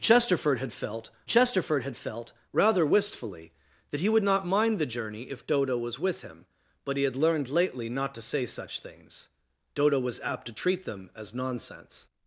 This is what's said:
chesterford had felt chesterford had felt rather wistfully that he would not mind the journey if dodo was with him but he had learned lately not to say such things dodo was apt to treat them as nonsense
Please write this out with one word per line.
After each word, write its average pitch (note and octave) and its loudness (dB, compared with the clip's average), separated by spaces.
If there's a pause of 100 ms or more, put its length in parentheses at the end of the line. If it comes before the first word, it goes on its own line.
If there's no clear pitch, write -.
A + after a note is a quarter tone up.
chesterford D#3+ 4
had C3 -4
felt A2+ -6 (160)
chesterford E3 2
had C3 -6
felt A#2 -8 (180)
rather F#3 4
wistfully A#2+ 0 (380)
that D3 -4
he G3 2
would A3 4
not F#3+ 2
mind G#3 2
the D3+ 0
journey A2+ -6
if - -10
dodo C3+ 0
was A#2+ -6
with F3 -2
him F2 -16 (400)
but C#3 -2
he C#3 2
had C3 0
learned D3+ 2
lately C3+ 0
not C3+ -2
to A#2 -8
say C3+ -2
such - -6
things - -16 (460)
dodo C#3+ 4
was B2 -2
apt B2+ -6
to A#2 -8
treat F#3 -2
them G2 -8
as G#2 -10
nonsense B2 -6 (180)